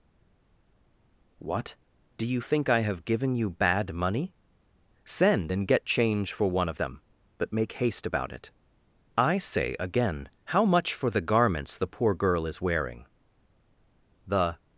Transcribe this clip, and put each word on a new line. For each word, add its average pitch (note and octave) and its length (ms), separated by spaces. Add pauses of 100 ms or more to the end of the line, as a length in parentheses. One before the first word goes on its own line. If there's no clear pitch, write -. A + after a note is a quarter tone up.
(1400)
"What! F2+ 380 (400)
do A2+ 100
you B2 140
think D3 280
I A#2 120
have G2+ 240
given C3 280
you A#2 160
bad F2+ 440
money? F#2 420 (680)
Send A#2 480
and F#2+ 160
get - 180
change G#2+ 480
for G2+ 160
one F2+ 180
of D#2+ 120
them; C2+ 260 (340)
but - 140
make A2 220
haste - 340
about C#2 260
it. - 200 (680)
I D#3 220
say, C2 400
again, F#2 500 (160)
how G3 180
much F3 300
for B2+ 160
the G2+ 120
garments F#2+ 540
the - 120
poor A2 260
girl F2 320
is D#2+ 160
wearing?" C#2+ 460 (1200)
The F2+ 320 (180)